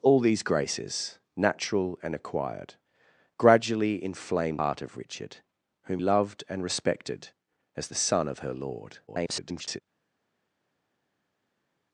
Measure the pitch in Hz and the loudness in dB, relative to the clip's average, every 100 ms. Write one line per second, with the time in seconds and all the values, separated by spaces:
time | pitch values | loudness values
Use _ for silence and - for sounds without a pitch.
0 | 135 135 117 107 - 80 67 - 52 - | 8 6 6 2 2 0 0 -4 -6 -8
1 | - - _ - 98 - - 104 92 87 | -8 -12 _ 0 0 0 -2 0 0 -4
2 | 82 78 - 78 67 50 50 - _ _ | -6 -8 -6 -4 -4 -6 -14 -20 _ _
3 | _ _ _ - 117 113 113 110 107 101 | _ _ _ 6 8 8 6 0 0 0
4 | 95 92 - 90 82 78 73 71 65 62 | -4 -8 -2 0 0 0 -2 -2 -8 -12
5 | - - 53 - _ _ _ _ - 92 | -14 -12 -14 -16 _ _ _ _ -6 -2
6 | 92 101 104 101 - 95 90 - - - | 2 2 2 -6 -10 -6 -4 -2 0 -2
7 | - 57 - _ _ _ _ - - - | -6 -10 -12 _ _ _ _ -12 -8 -4
8 | - 95 76 69 69 65 67 58 52 - | 0 0 0 -4 -8 -8 -8 -10 -14 -20
9 | - 57 85 - 90 87 - - _ _ | -10 -6 -4 -6 -8 -10 -10 -12 _ _
10 | _ _ _ _ _ _ _ _ _ _ | _ _ _ _ _ _ _ _ _ _
11 | _ _ _ _ _ _ _ _ _ | _ _ _ _ _ _ _ _ _